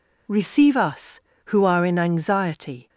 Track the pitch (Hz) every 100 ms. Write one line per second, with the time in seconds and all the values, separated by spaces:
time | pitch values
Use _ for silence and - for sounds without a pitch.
0 | _ _ - 208 190 - 285 262 175 -
1 | - - _ _ - 208 196 175 180 175
2 | 170 170 156 196 185 151 - 123 _